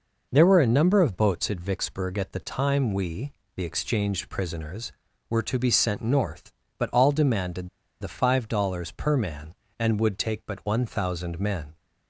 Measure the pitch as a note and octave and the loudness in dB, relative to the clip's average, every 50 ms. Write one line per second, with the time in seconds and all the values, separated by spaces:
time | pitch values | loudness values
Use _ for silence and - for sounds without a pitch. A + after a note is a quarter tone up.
0 | _ _ _ _ _ _ A#2 C3+ E3 F#3 G3 F3+ C3+ A#2 A#2 C#3 D#3+ F3+ G3 G#3 | _ _ _ _ _ _ 4 6 6 8 6 6 6 6 4 4 4 4 6 4
1 | F3 A#2+ F#2+ - A2 G#2 F2+ - - - G#2+ F2 F2 G2 F#2+ - - - - - | 4 2 2 2 2 2 2 0 -2 -4 -4 -4 -2 -4 -4 -2 -4 -8 -4 -4
2 | F#2 F#2 F#2 G2+ F#2+ - - F#2 - - - - C#3 C#3+ C#3 C#3+ C3+ A2+ F#2+ G2 | -4 -4 -2 -4 -6 -4 -6 -8 -8 -6 -4 -2 0 0 2 2 0 0 0 0
3 | F#2+ E2+ E2 F2+ C3 C#3+ _ _ _ _ _ - F2+ D#2+ - - - - A#2 G#2+ | -2 -2 -4 -6 -8 -8 _ _ _ _ _ -6 -6 -4 -4 -6 -4 -2 0 0
4 | G#2 G2+ G2 F#2+ - - - - F#2+ E2+ E2 E2 D#2 D2+ E2+ A2+ - - - _ | 0 0 -2 -4 -6 -6 -4 -4 -4 -4 -4 -6 -8 -8 -10 -10 -12 -12 -16 _
5 | _ _ _ _ _ _ A2 A2+ A2 - - B2 A#2+ B2 A2+ - - A2 G#2 - | _ _ _ _ _ _ -2 -2 0 0 -2 0 0 2 2 2 0 0 -2 -2
6 | A2+ A2 C3+ C#3+ G#2 D#2 D2 - _ - _ _ _ _ _ _ A#2+ - - B2 | 0 0 2 2 0 -2 -6 -12 _ -20 _ _ _ _ _ _ -6 0 2 4
7 | C3 C#3+ C#3+ D3 D3+ C#3 A#2 G2+ F#2 F2+ E2+ F2+ F2+ F2+ _ _ _ _ _ _ | 4 4 4 2 2 2 2 0 -2 -4 -4 -6 -8 -10 _ _ _ _ _ _
8 | G2+ F#2+ - - C3 B2 C3 C3 A#2 - A#2 G#2 G2+ F#2+ F#2 F2 F2 - - - | -12 -12 -4 0 0 2 2 0 -2 -2 -2 -2 0 0 -2 -4 -6 -8 -8 -4
9 | - D3+ D3+ C3+ G#2+ E2+ D2+ C#2+ D2+ D#2 - _ _ _ _ _ A#2 A2+ A2 G2+ | -2 0 0 0 -2 -4 -6 -8 -12 -14 -16 _ _ _ _ _ 0 0 2 2
10 | A2 A2 G2 - - A2 A2 - _ - G2 F#2+ _ G#2 G#2+ A#2+ B2+ - - G#2+ | 0 0 0 -2 -4 -4 -4 -6 _ -10 -10 -6 _ -2 0 0 -2 -2 -2 -2
11 | F#2+ F#2 F2+ E2 F2+ F2 E2+ D#2+ G2+ G#2 G2+ E2+ D2 D2 D#2 _ _ _ _ _ | -2 -2 -2 -2 -4 -6 -4 -2 -2 -2 -2 -4 -6 -10 -16 _ _ _ _ _
12 | _ | _